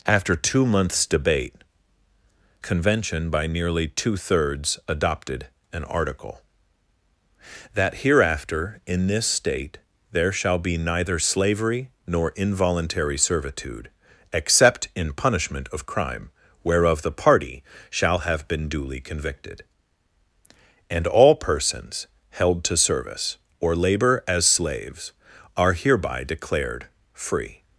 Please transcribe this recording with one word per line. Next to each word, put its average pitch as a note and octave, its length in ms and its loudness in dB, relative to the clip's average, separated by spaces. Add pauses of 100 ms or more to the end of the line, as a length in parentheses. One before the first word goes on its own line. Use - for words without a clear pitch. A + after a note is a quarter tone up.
After G2 280 2
two C3 300 2
months' G2 400 2
debate D2+ 500 -2 (1040)
convention E2+ 720 0
by D#2 160 0
nearly E2 420 -2
two G#2+ 280 -2
thirds D2 720 -2
adopted D2+ 640 -4 (240)
an D#2+ 100 -8
article: C#2+ 600 -6 (1300)
"That - 340 -2
hereafter F2 800 2
in F#2 220 0
this G#2+ 180 0
State - 520 -4 (340)
there F2 180 2
shall F2+ 280 -2
be E2+ 200 -2
neither E2+ 400 -2
slavery A2 720 -2 (160)
nor E2 300 0
involuntary F2 840 0
servitude C#2 720 -4 (420)
except - 640 4
in D#2+ 180 -4
punishment D#2 600 -2
of - 140 -8
crime B1 440 -6 (320)
whereof E2+ 400 4
the D#2 160 -4
party C2 460 4 (260)
shall F2 280 0
have D#2+ 280 -2
been D#2 220 -4
duly C#2 320 -6
convicted; D2 640 -10 (1200)
and E2 160 -2
all C3+ 300 8
persons - 720 -4 (240)
held F2 320 0
to F2 140 -2
service - 640 -2 (200)
or E2+ 160 0
labor G2+ 540 2
as F2 180 0
slaves C2+ 640 -2 (460)
are F#2 160 4
hereby F2 500 0
declared C2 640 -4 (260)
free." - 520 -6 (140)